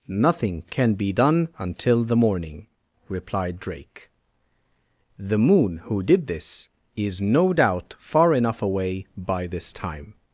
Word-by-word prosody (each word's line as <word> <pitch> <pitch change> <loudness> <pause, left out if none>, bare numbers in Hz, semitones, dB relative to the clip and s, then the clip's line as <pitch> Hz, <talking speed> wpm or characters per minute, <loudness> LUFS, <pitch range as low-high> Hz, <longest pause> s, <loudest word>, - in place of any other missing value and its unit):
"Nothing 105 - 0
can 120 -5 +2
be 100 0 -2
done 155 - +3
until 115 +7 +1
the 115 +1 -1
morning," 90 -10 0 0.4
replied 90 -1 -5
Drake. 85 -7 -12 1.1
"The 100 +2 -2
moon 115 - +4
who 100 +4 -4
did 170 - +4
this 85 - -4 0.3
is 100 -3 -2
no 150 - +3
doubt 90 - +1
far 165 +1 +4
enough 115 -2 0
away 95 -1 -3
by 90 -1 -4
this 90 -1 -4
time." 75 -2 -9
100 Hz, 135 wpm, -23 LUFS, 90-120 Hz, 1.1 s, moon